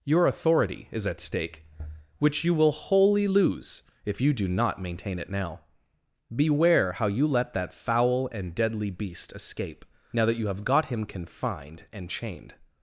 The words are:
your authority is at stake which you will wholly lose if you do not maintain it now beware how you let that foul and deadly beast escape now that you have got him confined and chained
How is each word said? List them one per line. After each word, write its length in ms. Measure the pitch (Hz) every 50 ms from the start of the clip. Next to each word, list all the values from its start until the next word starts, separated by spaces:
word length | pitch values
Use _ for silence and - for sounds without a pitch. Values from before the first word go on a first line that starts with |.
| _
your 220 | 139 151 175 175
authority 600 | 139 120 - - 160 165 151 117 - - - - -
is 140 | - 110 98
at 140 | 98 82 -
stake 460 | - - - 90 82 82 - - - - - - - - - - - _ _
which 260 | _ 147 147 143 - -
you 100 | 170 175
will 180 | 156 156 151
wholly 560 | 147 - - - 196 196 196 202 208 208 202
lose 560 | 196 190 202 190 151 - - - - - - _ _ _ _ -
if 160 | 104 101 -
you 140 | 127 147 143
do 140 | 110 98
not 340 | 90 90 98 117 107 - -
maintain 380 | 92 90 85 87 - 101 92 90
it 100 | - -
now 320 | 98 98 95 85 78 - _ _ _ _ _ _ _ _ _ _ _ _ _ _ 113
beware 580 | 120 151 160 147 143 165 175 170 139 98 92 90
how 120 | - 117
you 200 | 104 101 117 147
let 260 | 156 139 120 127 - -
that 200 | 95 90 87
foul 580 | - - - - 113 120 123 123 123 131 131 -
and 260 | - 107 92 87 82
deadly 360 | - 113 113 113 107 107 101
beast 420 | 90 - 107 92 87 - - -
escape 520 | - 98 - - - - 101 85 73 _ - _ _ _ _ _
now 120 | - 113 113
that 120 | 110 120
you 100 | 117 110
have 160 | 101 95 98
got 220 | 104 127 131 151 151
him 200 | - 127 110 107
confined 800 | - - 95 85 - - - - 120 98 78 71 73 80 80 - _
and 180 | - 104 90 87
chained 460 | - - 120 110 90 71 53 - - _ - _ _ _